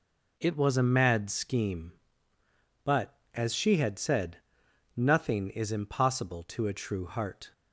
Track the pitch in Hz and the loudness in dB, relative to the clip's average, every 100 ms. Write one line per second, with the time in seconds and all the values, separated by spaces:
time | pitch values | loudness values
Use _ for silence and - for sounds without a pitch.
0 | _ _ _ _ 170 147 143 131 123 127 | _ _ _ _ -2 2 2 4 4 6
1 | 127 113 101 - - 123 107 87 82 - | 6 4 0 -8 -2 0 0 -4 -10 -18
2 | _ _ _ _ _ _ _ _ - 139 | _ _ _ _ _ _ _ _ 0 0
3 | 101 _ _ - 117 - 214 185 123 101 | -2 _ _ -4 -2 0 2 4 2 -2
4 | - 127 87 - _ _ _ _ _ - | 0 0 -2 -8 _ _ _ _ _ 0
5 | 127 156 - 107 98 110 104 107 101 - | 2 2 2 -2 -4 -6 -4 -4 -6 0
6 | 131 - 95 85 85 - 104 98 - 98 | 0 0 -8 -10 -8 -4 -2 -4 -6 -6
7 | 87 - 101 - - _ _ | -4 -6 -6 -8 -20 _ _